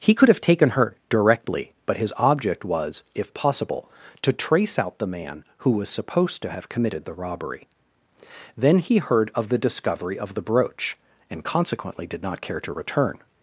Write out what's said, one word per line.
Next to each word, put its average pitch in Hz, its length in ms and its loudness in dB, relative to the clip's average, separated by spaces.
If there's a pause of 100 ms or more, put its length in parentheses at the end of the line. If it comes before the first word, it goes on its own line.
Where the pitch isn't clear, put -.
He 220 140 6
could 247 140 6
have - 120 4
taken 165 300 4
her 120 260 0 (120)
directly; 104 640 2 (120)
but 101 120 -2
his 104 200 -2
object 117 480 0
was, 80 380 -2 (100)
if - 220 -8
possible, - 520 -2 (360)
to 135 100 2
trace 185 460 0
out 92 180 -4
the 107 80 -2
man 82 400 -8 (140)
who - 100 2
was 104 220 0
supposed - 500 0
to 92 80 -6
have 92 200 -10
committed 104 360 -2
the 85 80 -10
robbery. 85 560 -8 (880)
Then 147 220 4
he 220 180 2
heard 113 380 2
of 110 140 -2
the 120 100 2
discovery 95 580 -2
of 95 160 -10
the 98 80 -4
brooch; - 560 -2 (320)
and 80 160 -12
consequently - 640 -2
did 85 160 -8
not 92 160 -6
care - 220 -8
to - 100 -10
return. 78 480 -2 (240)